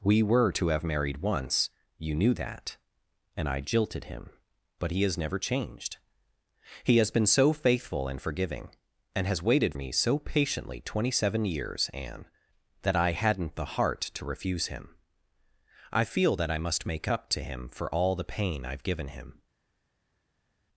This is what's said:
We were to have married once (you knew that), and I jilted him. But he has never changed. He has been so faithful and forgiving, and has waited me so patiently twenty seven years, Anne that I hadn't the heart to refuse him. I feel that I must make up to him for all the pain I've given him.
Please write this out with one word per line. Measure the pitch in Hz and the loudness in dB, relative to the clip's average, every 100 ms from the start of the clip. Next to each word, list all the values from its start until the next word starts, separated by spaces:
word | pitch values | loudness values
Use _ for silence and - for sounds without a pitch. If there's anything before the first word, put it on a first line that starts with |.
We | 98 110 | 6 4
were | 104 123 110 | 6 4 4
to | - 85 | 2 0
have | 78 | 2
married | 82 76 71 69 | 0 0 0 0
once | 95 82 64 - - _ _ _ | -2 -2 -2 -2 -4 _ _ _
(you | 78 | -2
knew | 76 110 | 4 4
that), | - 65 110 - - _ _ _ _ _ - | 2 -4 -8 -12 -14 _ _ _ _ _ -4
and | 73 | -2
I | 69 | -2
jilted | 71 113 107 71 | 0 0 0 -4
him. | - 58 50 - _ _ _ _ | -8 -10 -12 -18 _ _ _ _
But | 85 | -2
he | 92 | 2
has | 98 | 2
never | 90 78 92 | 2 -2 -2
changed. | - 135 113 113 - - _ _ _ _ _ _ - - | -2 -2 -2 -8 -10 -10 _ _ _ _ _ _ -20 -6
He | - 117 | 4 4
has | 110 | 6
been | 120 107 | 4 4
so | - 139 | 6 4
faithful | 156 127 123 - 78 67 | 4 2 2 0 -2 -2
and | 67 | -2
forgiving, | 85 76 92 62 52 _ _ _ _ | -4 -2 -2 -2 -10 _ _ _ _
and | 101 95 | -4 0
has | 85 | 0
waited | 90 139 104 - | 2 4 2 -2
me | 67 | -4
so | - 120 147 | -2 0 0
patiently | - 151 143 - 53 62 | 0 0 0 -4 -8 -10
twenty | - 107 123 | -4 -2 0
seven | - 104 110 | 0 0 2
years, | 107 76 53 50 - | 0 -2 -4 -4 -4
Anne | 69 62 53 - _ _ _ _ _ | -4 -8 -10 -14 _ _ _ _ _
that | - 87 | 0 2
I | 87 | 2
hadn't | 82 110 98 82 - | 2 0 0 -2 -4
the | |
heart | 73 - 98 57 | -6 0 0 0
to | - - | -8 -8
refuse | 69 67 - 90 - | -6 -4 -2 -2 -4
him. | 60 - - _ _ _ _ _ _ _ - - | -8 -12 -20 _ _ _ _ _ _ _ -20 -4
I | - | -2
feel | 117 - 180 92 | 0 2 2 2
that | 80 | 0
I | 80 | 0
must | 82 - - | -2 -2 -4
make | 80 - | -4 -2
up | 117 _ | -4 _
to | - | -4
him | 67 65 64 | -4 -6 -8
for | - 85 | -6 -4
all | 82 92 | 0 0
the | 90 85 | 0 -4
pain | - 101 76 64 | -2 -2 -2 -6
I've | 69 | -6
given | - 82 69 | -4 -2 -4
him. | 67 65 - _ _ _ _ _ _ _ _ _ _ _ _ _ | -8 -14 -18 _ _ _ _ _ _ _ _ _ _ _ _ _